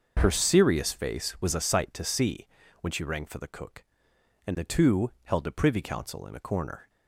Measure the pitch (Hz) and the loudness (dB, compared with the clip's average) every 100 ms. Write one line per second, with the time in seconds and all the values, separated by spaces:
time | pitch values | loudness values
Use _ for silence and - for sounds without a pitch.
0 | _ - 101 - - 175 175 80 - - | _ 4 4 4 4 6 6 4 -2 -4
1 | 64 58 - - 92 80 - 95 73 - | -6 -4 -8 -4 -2 -2 0 0 -2 -6
2 | 87 - 117 - - _ - _ 90 - | -6 0 -2 -2 -14 _ -20 _ -6 -6
3 | 78 78 76 - 73 - - - _ _ | -6 -6 -6 -12 -12 -12 -14 -16 _ _
4 | _ _ _ _ - 85 82 - 160 92 | _ _ _ _ -6 -6 -2 4 4 4
5 | 120 _ - 87 76 - 151 110 - 57 | 0 _ -2 -2 -2 0 0 0 -4 -8
6 | - - 50 53 - 98 67 - - _ | -8 -12 -12 -14 -4 -4 -4 -10 -16 _